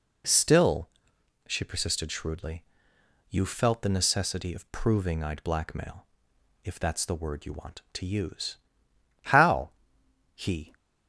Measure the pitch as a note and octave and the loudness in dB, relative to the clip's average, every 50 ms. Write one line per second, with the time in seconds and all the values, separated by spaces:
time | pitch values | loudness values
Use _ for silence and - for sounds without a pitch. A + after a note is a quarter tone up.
0 | _ _ _ _ - - - - - - D3 E3+ F3 G2+ D#2 D2+ - _ _ _ | _ _ _ _ -2 2 2 2 6 6 6 6 6 4 2 0 -6 _ _ _
1 | _ _ _ _ _ _ _ _ _ - - - - - - - - E2+ - - | _ _ _ _ _ _ _ _ _ -8 -6 -6 -6 -6 -6 -6 -4 -4 -4 -4
2 | D#2+ D#2 - - - D#2+ D#2+ E2+ - D2+ D#2+ E2 _ _ _ _ _ _ _ _ | -4 -6 -8 -6 -6 -6 -6 -6 -8 -8 -10 -10 _ _ _ _ _ _ _ _
3 | _ _ _ _ _ _ - F#2 F#2+ - - - A#2+ A#2 A2+ - - G2+ G2 F#2 | _ _ _ _ _ _ 0 0 0 0 0 0 2 2 2 0 -2 -2 0 2
4 | F2+ - - G2+ F#2+ - - F2+ - F2 E2+ F2 - _ - - - A#2 A2 G#2 | 0 0 0 0 -2 -4 -6 -6 -6 -6 -8 -8 -12 _ -8 0 2 2 2 2
5 | F2+ F2+ E2 D#2+ D#2 D2+ D2+ - _ E2+ D#2+ D#2+ D#2+ - - - - - - - | 2 -2 -2 -2 -4 -4 -6 -6 _ -2 -2 -2 -4 -6 -8 -10 -10 -10 -14 -18
6 | _ _ _ _ _ _ _ _ _ _ _ _ _ F#2+ - - - E2 D#2+ - | _ _ _ _ _ _ _ _ _ _ _ _ _ -10 -8 -4 -4 -4 -2 -4
7 | - - F2+ D#2+ E2 D2+ D2 D2 - D2 D2 E2 - - - - _ _ _ - | -4 -4 -4 -4 -4 -6 -8 -8 -8 -10 -12 -10 -12 -14 -18 -18 _ _ _ -10
8 | F#2+ F2+ G2+ G#2+ F2+ D#2 - - - - - _ _ _ _ _ _ _ _ _ | -6 -4 -4 -4 -4 -4 -6 -8 -10 -10 -10 _ _ _ _ _ _ _ _ _
9 | _ _ _ _ _ - - C#3 D#3+ F3 G#2+ C2 C2 - _ _ _ _ _ _ | _ _ _ _ _ 6 8 8 8 8 6 0 -2 -8 _ _ _ _ _ _
10 | _ _ _ _ _ _ _ - - G#2 F2+ D#2 D#2 - - _ _ _ _ _ | _ _ _ _ _ _ _ -6 -4 -4 -4 -4 -6 -12 -20 _ _ _ _ _
11 | _ | _